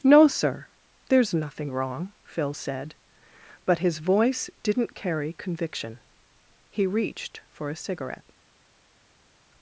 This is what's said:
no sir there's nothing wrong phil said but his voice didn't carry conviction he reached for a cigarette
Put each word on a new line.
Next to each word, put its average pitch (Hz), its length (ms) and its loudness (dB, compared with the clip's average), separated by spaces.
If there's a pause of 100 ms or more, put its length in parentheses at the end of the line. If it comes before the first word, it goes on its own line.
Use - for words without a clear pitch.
no 294 240 10
sir 143 380 -2 (440)
there's 254 240 4
nothing 151 380 -4
wrong 131 400 -4 (120)
phil 147 320 -4
said 139 400 -8 (720)
but 170 140 2
his 165 180 0
voice 208 500 2 (140)
didn't 233 320 -2
carry 160 400 -4
conviction 160 680 -6 (720)
he 196 160 0
reached - 640 -6
for - 180 -8
a 151 80 -6
cigarette - 480 -8 (1400)